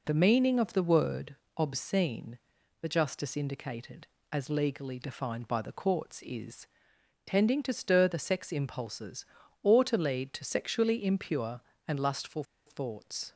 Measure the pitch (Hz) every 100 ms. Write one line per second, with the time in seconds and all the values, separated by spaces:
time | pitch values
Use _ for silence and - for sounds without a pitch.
0 | - 151 190 254 262 247 214 196 170 165
1 | 139 131 139 - _ - 151 135 - 196
2 | 165 110 - 120 _ _ _ _ 160 170
3 | 147 - 139 147 143 143 143 117 - 135
4 | - _ _ 151 135 147 147 131 139 127
5 | 131 - 127 117 120 117 104 - 190 180
6 | - - - 120 107 - - _ _ _
7 | _ _ - 196 220 277 269 - - 180
8 | 185 160 - 185 - 151 139 - 113 -
9 | 101 - - - - _ 202 233 254 214
10 | 151 127 135 - - - - - 226 233
11 | 196 190 - 143 113 123 _ _ - 143
12 | 139 135 - 156 143 _ _ - 131 107
13 | _ - -